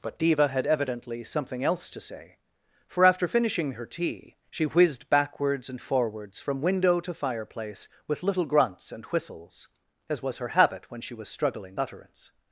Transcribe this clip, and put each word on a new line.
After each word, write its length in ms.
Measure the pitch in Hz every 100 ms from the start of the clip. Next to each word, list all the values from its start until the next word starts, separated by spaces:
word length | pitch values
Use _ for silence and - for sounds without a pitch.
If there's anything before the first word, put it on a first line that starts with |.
But 160 | - -
Diva 300 | 165 147 147
had 180 | 135
evidently 580 | 135 151 135 120 120 117
something 400 | 110 151 127 123
else 260 | 139 175 -
to 100 | -
say, 360 | - 87 85 _ _ _ _ _ _
for 180 | -
after 220 | 185 180 170
finishing 460 | 240 233 - 147
her 120 | 117
tea 500 | 117 - 170 107 - _ _
she 160 | -
whizzed 440 | 151 175 175 135 -
backwards 600 | 147 143 - 143 139 123
and 120 | 127
forwards 600 | - 131 117 107 104 -
from 200 | - 135
window 380 | 160 190 180 175
to 140 | 165
fireplace 760 | 170 135 117 107 117 110 104 - _ -
with 160 | 147
little 220 | 180 185
grunts 460 | 156 147 117 90 -
and 140 | 113
whistles, 640 | - 170 - 82 85 - - _ _ _ _
as 140 | 151
was 160 | 135 120
her 100 | 120
habit 400 | 175 170 - -
when 120 | 120
she 120 | -
was 160 | 110 104
struggling 480 | - 143 117 92 101
utterance. 520 | 131 98 - - - _ _